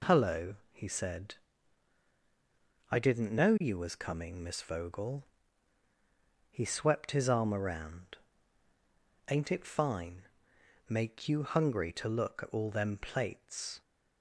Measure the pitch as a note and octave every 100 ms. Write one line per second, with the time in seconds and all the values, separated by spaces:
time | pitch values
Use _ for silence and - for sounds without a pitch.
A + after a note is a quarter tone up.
0 | - E3+ G2+ E2 F2 G#2 - - G2+ -
1 | F#2 F2+ G2+ - _ _ _ _ _ _
2 | _ _ _ _ _ _ _ _ _ A#2+
3 | C3+ A#2 G#2+ A2+ F#3 A3 D3 F#2 F2 -
4 | - E2 E2+ F2 E2+ - - E2 E2+ F#2
5 | G#2+ C#3 - _ _ _ _ _ _ _
6 | _ _ _ _ _ - A2+ - D3+ D3
7 | - C#3+ B2+ A#2 A2 G2+ F#2+ E2 D#2 E2+
8 | F2+ - _ _ _ _ _ _ _ _
9 | _ _ - C#3+ D3 F#3 - - D3 G2+
10 | E2+ F2+ - _ _ _ - _ - A2+
11 | A2+ - - D3+ C#3 D#3+ D#3 A2 E2 -
12 | A2 A#2 A2 - - G#2+ G#2+ G#2 G#2 G2+
13 | - C#3 A2 - _ - - - _ _
14 | _ _